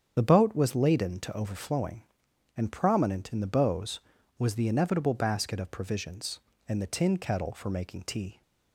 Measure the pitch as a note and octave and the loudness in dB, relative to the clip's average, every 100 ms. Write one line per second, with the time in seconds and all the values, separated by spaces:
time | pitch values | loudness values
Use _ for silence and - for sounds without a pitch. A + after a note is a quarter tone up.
0 | _ - A2+ F3+ A3 D3+ C3+ B2 C#3+ D3+ | _ -2 6 8 8 2 2 4 4 4
1 | F#2 F#2 - G2+ G2+ F#2+ - C#3+ F2 A2+ | 0 -4 -8 -6 -6 -6 -4 -2 -2 -8
2 | _ _ _ _ _ - A2+ - F#3+ G#3+ | _ _ _ _ _ -4 -4 2 2 4
3 | A#2 F#2+ - A2 G2+ C3 C3 F2 G2+ - | 2 -2 -4 -4 0 2 2 0 -4 -12
4 | _ _ _ _ A#2+ G#2 A2+ A#2 F3 F3 | _ _ _ _ -2 0 0 2 2 2
5 | C#3+ B2 A2 G#2 - G2+ F#2+ - F#2+ G#2 | 0 2 0 0 -4 -4 -6 -8 -4 -4
6 | D#2+ F#2+ - - _ _ - G#2 F#2+ - | -6 -10 -12 -12 _ _ -4 -4 -4 0
7 | F3 F#3 - G2 E2 - G#2 F#2 F2+ G2+ | 0 0 0 -2 -2 -6 -4 -4 -6 -10
8 | - A2+ F#2 - _ _ _ | -8 -6 -8 -12 _ _ _